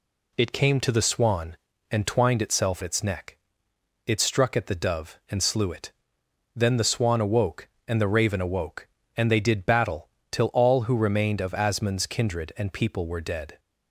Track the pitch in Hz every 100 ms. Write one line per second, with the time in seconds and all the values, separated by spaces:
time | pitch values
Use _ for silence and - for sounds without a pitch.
0 | _ _ _ - 117 - 139 135 - 113
1 | - - 113 92 82 85 _ _ _ 110
2 | 101 - 123 120 107 - 98 92 90 -
3 | 101 87 - _ _ _ _ _ _ _
4 | - 110 - - 131 120 - 87 98 82
5 | 78 - _ 101 - 110 98 80 - _
6 | _ _ _ _ _ 113 117 120 107 -
7 | 120 117 104 117 95 - - _ - 113
8 | 101 110 110 98 90 92 78 - - _
9 | _ - 117 110 107 107 - 117 107 78
10 | - _ _ - 113 127 123 131 107 120
11 | 107 104 107 101 92 98 104 101 104 95
12 | - - 113 85 80 - 101 - 113 -
13 | 85 85 80 85 76 - _ _ _